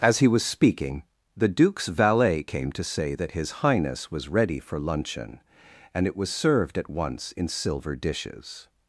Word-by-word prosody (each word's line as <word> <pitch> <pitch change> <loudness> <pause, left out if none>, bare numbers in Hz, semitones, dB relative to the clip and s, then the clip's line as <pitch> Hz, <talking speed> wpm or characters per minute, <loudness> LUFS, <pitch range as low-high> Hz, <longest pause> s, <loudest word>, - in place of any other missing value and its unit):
As 115 0 +6
he 135 - +7
was 115 -3 +4
speaking, 70 +1 +2 0.3
the 110 - +4
duke's 165 - +3
valet 110 -6 +4
came 70 -1 -5
to - - -6
say 70 -1 -3
that 70 - -5
his 80 -2 -6
highness 65 -4 +1
was - - -7
ready - - +2
for - - -8
luncheon, 75 -5 -5 0.5
and 90 +2 +1
it 95 - -2
was 95 -2 -3
served 150 -1 +2
at - - -4
once 75 -3 -5
in - - -4
silver 75 -2 -3
dishes. 65 - -7
85 Hz, 175 wpm, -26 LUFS, 70-115 Hz, 0.5 s, he